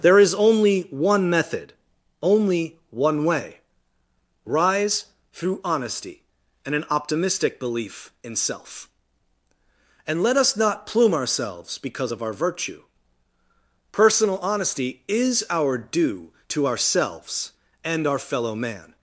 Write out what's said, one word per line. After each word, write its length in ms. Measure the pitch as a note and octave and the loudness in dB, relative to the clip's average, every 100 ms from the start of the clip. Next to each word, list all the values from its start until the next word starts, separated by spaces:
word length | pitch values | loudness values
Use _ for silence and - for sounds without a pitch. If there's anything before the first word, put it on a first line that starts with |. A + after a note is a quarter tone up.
There 180 | F3 G3+ | 8 8
is 140 | G3 | 6
only 540 | G3 G#3+ A3 G#3 F#3+ E3 | 6 4 6 4 2 -2
one 400 | C3+ F3 G#3 F3+ | -2 2 4 4
method, 440 | E3+ - G2 D2 _ _ _ _ _ | 2 0 -6 -8 _ _ _ _ _
only 560 | E3+ G#3+ G3+ F3 D#3+ - _ | 2 4 4 0 -2 -8 _
one 340 | A2+ D3 D3+ | 0 0 2
way... 340 | D#3 D#3 F2 - _ _ _ _ _ _ _ _ | 0 0 -4 -16 _ _ _ _ _ _ _ _
rise 600 | - D3 F3+ G3 G#3 - - _ _ | -2 2 2 2 -2 -4 -8 _ _
through 300 | - F3 F#3 | -6 -6 -4
honesty 600 | F3+ D#3 A#2+ - G2+ D#2+ _ _ _ _ | -2 -4 -4 -10 -12 -16 _ _ _ _
and 80 | C#3 | -6
an 120 | D3 D#3 | -6 -2
optimistic 720 | D3 - D#3 F#3 - C#3+ - | -4 -2 -2 -2 -2 -2 -2
belief 500 | B2 A#2 G#2 - - _ | -6 -6 -8 -14 -20 _
in 120 | A#2+ | -10
self. 540 | A2 - G2+ - - - _ _ _ _ _ _ _ _ _ _ _ - | -6 -6 -8 -14 -20 -20 _ _ _ _ _ _ _ _ _ _ _ -6
And 160 | E3 | 0
let 140 | G#3+ C4 | 2 2
us 200 | B3+ G#3 | 2 2
not 300 | G#3+ G3 - | 0 0 -2
plume 260 | A3 A3+ | 4 4
ourselves 640 | D#3+ B2 - A2+ F2 - - | 4 -2 -4 -4 -8 -14 -10
because 360 | C3+ - B2 | -10 -6 -4
of 120 | A2+ | -4
our 100 | A2+ | -6
virtue. 500 | G2+ E3+ - - D#2+ _ _ _ _ _ _ _ _ _ _ _ | -2 -4 -2 -10 -10 _ _ _ _ _ _ _ _ _ _ _
Personal 480 | - G#3+ G#3+ G#3+ F#3+ | 4 4 6 0 0
honesty 640 | F#3 G#3 F#3 - B2+ - - | -2 -2 -4 -4 -6 -6 -4
is 360 | A3 B3+ A#3+ - | 0 0 -2 -2
our 260 | E3+ C#3+ B2 | 0 0 -2
due 520 | A2+ E3+ D3+ F#2+ E2 _ _ | -4 0 0 -2 -14 _ _
to 180 | D3 C#3 | -2 -2
ourselves 840 | A#2 - F3+ A#2+ E2 - - - _ _ _ | -2 0 0 -2 -6 -10 -10 -10 _ _ _
and 240 | D#3+ E3 D3 | -6 -2 -2
our 120 | C#3 | -2
fellow 360 | - C3+ A#2 | -4 -4 -4
man. 400 | A2 A#2+ G2 D#2 _ | -4 -6 -8 -16 _